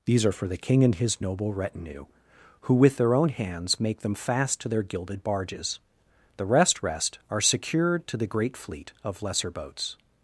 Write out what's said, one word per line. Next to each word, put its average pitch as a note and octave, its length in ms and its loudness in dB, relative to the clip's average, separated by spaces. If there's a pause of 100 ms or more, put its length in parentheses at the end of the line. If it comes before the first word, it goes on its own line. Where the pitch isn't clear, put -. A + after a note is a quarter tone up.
These A#2+ 200 4
are G#2 60 6
for G2 160 -4
the F2+ 100 -4
king C3 260 4
and A#2+ 120 6
his A2+ 260 -2
noble G2+ 320 -4
retinue, E2 520 -8 (560)
who - 120 2
with C3+ 240 6
their A#2+ 160 4
own D3 160 4
hands F2+ 500 -4
make A2 220 -2
them G#2 140 -2
fast C3 460 -2
to - 80 -6
their A2 120 0
gilded F#2+ 420 -6
barges; G2 560 -4 (580)
the G2 80 -4
rest C3+ 360 4
rest D#2+ 380 -4 (100)
are G#2+ 120 -2
secured E3+ 680 0
to - 80 -6
the A2 120 -2
great A2 280 -2
fleet - 380 -12 (100)
of G2+ 180 -6
lesser F#2+ 300 -4
boats. C#2+ 460 -10 (260)